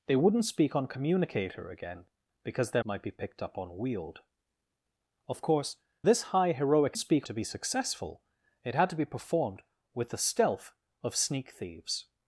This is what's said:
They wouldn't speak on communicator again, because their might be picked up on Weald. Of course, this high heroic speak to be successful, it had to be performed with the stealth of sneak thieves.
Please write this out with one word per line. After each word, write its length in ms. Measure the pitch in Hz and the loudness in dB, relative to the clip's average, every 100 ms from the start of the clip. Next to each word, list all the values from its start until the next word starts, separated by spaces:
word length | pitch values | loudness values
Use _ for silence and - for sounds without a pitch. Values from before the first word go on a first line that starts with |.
| - | 2
They 80 | |
wouldn't 300 | 135 180 233 | 4 6 4
speak 300 | 214 - 151 | 0 2 2
on 120 | 147 135 | 2 -2
communicator 800 | 135 143 185 170 113 92 - 85 | -2 0 2 2 0 -4 -6 -12
again, 360 | 92 87 87 - _ _ _ | -10 -10 -12 -16 _ _ _
because 280 | - - 120 | -6 -2 0
their 120 | 123 | 0
might 180 | 110 101 | 0 -4
be 100 | 104 | -6
picked 300 | - 101 - | -8 -10 -6
up 160 | 92 - | -8 -6
on 200 | 90 87 | -10 -6
Weald. 420 | 127 107 78 - _ _ _ _ _ _ _ _ _ _ - | -4 -4 -6 -14 _ _ _ _ _ _ _ _ _ _ -10
Of 140 | 127 | -6
course, 360 | - 156 139 - _ _ | 0 0 0 -12 _ _
this 200 | 170 240 | 2 2
high 300 | - 190 180 | 2 2 2
heroic 460 | 131 139 151 143 - | 2 4 6 4 0
speak 300 | - 151 | 2 2
to 100 | - | 2
be 100 | 110 | -6
successful, 800 | 104 - - 254 254 - 82 - _ _ _ _ | -6 -6 -4 -2 -2 -6 -8 -12 _ _ _ _
it 120 | 123 | -4
had 160 | 127 185 | 0 2
to 60 | 160 | 2
be 80 | |
performed 580 | 147 117 - 170 123 95 _ _ _ | -2 -4 -2 0 0 -4 _ _ _
with 160 | 123 120 | -6 -4
the 80 | 117 | -2
stealth 560 | - - 208 98 - _ _ _ | -2 2 2 2 -8 _ _ _
of 120 | 120 | -4
sneak 360 | - - 139 127 | -2 -2 -2 -6
thieves. 560 | - 92 82 - - - _ | -12 -12 -10 -8 -8 -10 _